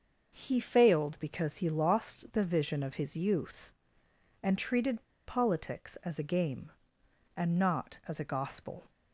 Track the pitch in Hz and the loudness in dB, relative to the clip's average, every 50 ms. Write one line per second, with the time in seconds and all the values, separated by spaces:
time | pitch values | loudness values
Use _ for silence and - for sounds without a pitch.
0 | _ _ _ _ _ _ _ - - - 262 240 - - - 240 240 233 175 151 | _ _ _ _ _ _ _ -18 -4 -2 0 0 0 4 6 8 8 8 8 6
1 | 151 147 151 - - 147 - - 165 147 - - 185 165 156 156 156 170 196 226 | 2 -2 -6 -6 -8 -8 -4 -4 -4 -2 -2 -2 -2 0 0 2 4 4 2 2
2 | - - - - - - - 220 202 170 175 160 143 - 160 143 139 135 - - | 0 -4 -10 -10 -12 -4 -2 -2 0 2 0 0 0 0 -2 -2 -2 -4 -4 -4
3 | 147 139 - 160 175 208 202 151 - - - - - - _ _ _ _ _ _ | -4 -4 -4 -2 0 2 2 0 0 -6 -12 -16 -18 -20 _ _ _ _ _ _
4 | _ _ _ _ _ _ _ _ - 190 190 - - - 247 240 233 277 240 226 | _ _ _ _ _ _ _ _ 0 0 0 0 0 0 0 0 2 0 -2 -4
5 | _ _ _ _ _ - - 247 247 226 175 156 - - 127 - _ - - - | _ _ _ _ _ -4 0 0 2 2 2 0 -2 -8 -8 -8 _ -14 -14 -8
6 | - 170 147 - 147 147 175 180 175 151 127 - - - - _ _ _ _ _ | -8 -6 -4 -4 -4 -2 0 0 0 0 -2 -6 -10 -16 -18 _ _ _ _ _
7 | _ _ _ _ _ _ _ - 175 170 170 175 190 185 165 135 - - - - | _ _ _ _ _ _ _ -2 0 2 2 4 2 2 2 0 -4 -8 -14 -14
8 | _ - 156 - 143 - 147 131 135 - - - - - - - - _ _ _ | _ -8 -6 -6 -4 -4 -2 -4 -2 -4 -6 -10 -10 -12 -12 -12 -16 _ _ _
9 | _ _ | _ _